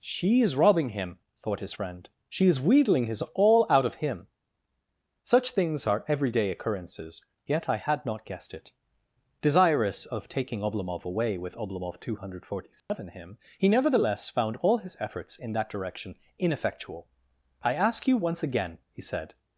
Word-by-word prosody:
She 225 +8 +2
is 210 - +2
robbing 165 -2 +5
him," 95 -5 -7 0.2
thought - - -4
his - - -1
friend." 90 -1 -7 0.2
She 190 - +2
is 160 -8 +4
wheedling 195 - +5
his 110 -2 -2
all 220 +3 +6
out 135 -1 +6
of 120 - -2
him. 145 -6 -5 1.0
Such 250 +1 +4
things 165 - -1
are 105 +2 +1
everyday 125 -9 +1
occurrences, 85 -6 -6 0.2
yet 155 +3 -2
I - - +3
had 150 -1 -1
not 110 -2 -5
guessed - - -9
it." - - -14 0.7
Desirous 150 - +4
of - - -7
taking 125 -5 -4
Oblomov 100 -5 -4
away 105 +3 -2
with 90 +3 -9
OBLOMOV 90 -5 -7
two 115 - -5
hundred 95 -3 -12
forty - - -9
seven - - -7
him, 90 +6 -16 0.2
he 195 - +4
nevertheless 240 - +3
found 110 -2 -1
all 215 +7 +4
his 185 -5 -8
efforts - - -5
in 120 -3 -9
that 110 0 -2
direction 95 -3 -8 0.2
ineffectual." - - -3 0.5
I - - +2
ask 220 +7 +1
you 260 -1 +5
once 170 -5 -1
again," 120 - -2
he - - -13
said. - - -4
125 Hz, 170 wpm, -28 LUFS, -, 1.0 s, all